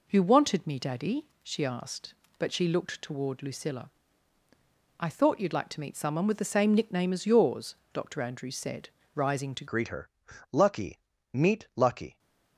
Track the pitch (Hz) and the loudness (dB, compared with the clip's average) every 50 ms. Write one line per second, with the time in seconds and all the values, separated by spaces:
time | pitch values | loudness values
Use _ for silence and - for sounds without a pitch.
0 | _ _ - 196 180 175 240 285 294 - - 165 - 165 143 123 - 139 127 120 | _ _ 4 4 6 8 6 6 6 4 0 -2 -2 -4 -6 -4 -4 -6 -6 -4
1 | 143 180 240 302 - _ _ _ _ - - - 147 131 123 120 - - - - | -4 -4 -4 -4 -6 _ _ _ _ -10 -4 -2 -2 -2 -2 -6 -8 -10 -12 -12
2 | - - - _ _ _ _ _ 170 - - - 180 170 165 175 175 - - - | -14 -18 -20 _ _ _ _ _ -6 -4 -2 -2 0 0 0 0 -2 -4 -12 -12
3 | - - 156 139 139 135 131 - 139 139 131 - - 156 135 120 123 135 _ _ | -10 -10 -6 -4 -4 -4 -4 -6 -8 -10 -10 -6 -8 -8 -8 -8 -12 -16 _ _
4 | _ _ _ _ _ _ _ _ _ _ _ _ _ _ _ _ _ _ _ - | _ _ _ _ _ _ _ _ _ _ _ _ _ _ _ _ _ _ _ -6
5 | 170 165 - - 277 302 - - 202 160 160 147 - - - - 147 135 - - | -6 -6 2 4 4 4 4 2 -4 -2 -2 -4 -4 -4 -8 -10 -10 -10 -8 -6
6 | - 151 151 165 185 214 214 - 202 - - 208 208 214 214 208 226 - - 180 | -4 -2 -2 0 0 0 0 -2 -4 0 2 2 4 6 4 4 2 2 -2 0
7 | 180 180 185 180 - 208 226 233 185 131 104 113 113 - - _ _ _ _ 147 | 0 0 -2 -2 2 6 6 6 6 6 2 -4 -10 -12 -16 _ _ _ _ -10
8 | - - - 151 123 120 127 127 - 127 127 - - 135 127 135 - - _ _ | -8 -8 -6 -6 -6 -6 -6 -8 -10 -10 -10 -8 -8 -8 -8 -8 -12 -16 _ _
9 | _ _ _ 147 139 139 143 131 139 139 127 - 147 139 - 113 117 - 87 69 | _ _ _ -2 0 0 0 -2 -4 -6 -8 -10 -10 -4 -2 -2 -2 -2 -6 -10
10 | - _ _ _ _ - - - - _ - 139 190 202 - - 98 76 - _ | -10 _ _ _ _ -20 -20 -20 -14 _ 2 4 4 4 2 -2 -8 -8 -10 _
11 | _ _ _ _ _ _ - 123 156 190 220 214 - _ _ 113 127 123 - - | _ _ _ _ _ _ -2 2 2 2 2 0 -6 _ _ 2 2 2 2 -2
12 | 87 64 _ _ _ _ _ _ _ _ _ | -14 -16 _ _ _ _ _ _ _ _ _